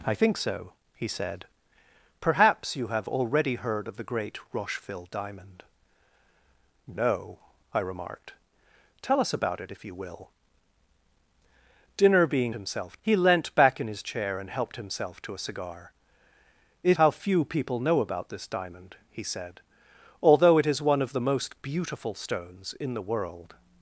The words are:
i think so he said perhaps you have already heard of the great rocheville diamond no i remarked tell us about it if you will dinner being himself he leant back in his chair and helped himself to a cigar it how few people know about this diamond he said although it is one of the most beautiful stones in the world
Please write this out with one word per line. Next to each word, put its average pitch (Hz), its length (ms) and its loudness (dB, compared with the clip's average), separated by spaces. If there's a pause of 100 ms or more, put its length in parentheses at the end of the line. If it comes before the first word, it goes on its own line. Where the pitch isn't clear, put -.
i 110 100 0
think 220 220 2
so 92 360 -6 (200)
he 120 140 -8
said 90 380 -8 (720)
perhaps 170 560 2
you 127 120 -4
have 107 200 -2
already 131 480 0
heard 107 320 -4
of 101 100 -12
the 110 60 -10
great 107 360 -6 (120)
rocheville 98 600 -8
diamond 98 520 -10 (1200)
no 95 500 -2 (340)
i - 80 0
remarked 92 540 -8 (680)
tell 277 160 2
us 226 140 0
about 90 280 -2
it 92 100 -12
if - 140 -14
you 98 80 -10
will 90 380 -12 (1700)
dinner 196 280 8
being 127 300 0
himself 98 480 -8
he 220 160 2
leant 180 380 4
back 135 260 6
in 120 60 -4
his 107 160 -8
chair 98 360 -4
and 98 120 -10
helped 123 260 -6
himself 98 460 -10
to 101 120 -10
a 92 40 -12
cigar 87 540 -10 (920)
it 175 160 4
how 160 160 6
few 180 340 0
people 127 360 -2
know 151 200 2
about 92 300 -4
this - 180 -12
diamond 92 480 -10 (160)
he 110 120 -10
said 90 360 -10 (600)
although 160 360 8
it 151 80 4
is 143 140 0
one 143 220 2
of 127 100 -2
the 131 80 -2
most 131 420 -2
beautiful 143 520 -6
stones 92 580 -8
in 131 220 -6
the 107 80 -4
world 90 540 -6 (260)